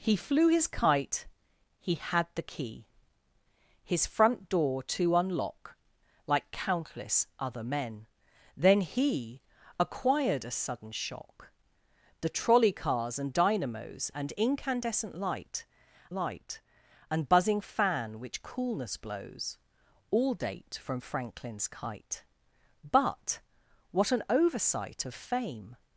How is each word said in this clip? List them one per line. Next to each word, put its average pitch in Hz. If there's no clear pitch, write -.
He 214
flew 294
his 330
kite; -
he -
had 170
the -
key 117
His -
front 220
door 139
to 175
unlock 175
Like 143
countless -
other 123
men, 117
then 190
he 156
Acquired 247
a 117
sudden 120
shock. -
The 160
trolley 233
cars 120
and 139
dynamos 127
And 143
incandescent 240
light 170
light 156
And 156
buzzing 202
fan 123
which 127
coolness 220
blows 98
All 247
date -
from 127
Franklin's 120
kite. -
But, -
what 202
an 240
oversight 233
of 127
Fame! 123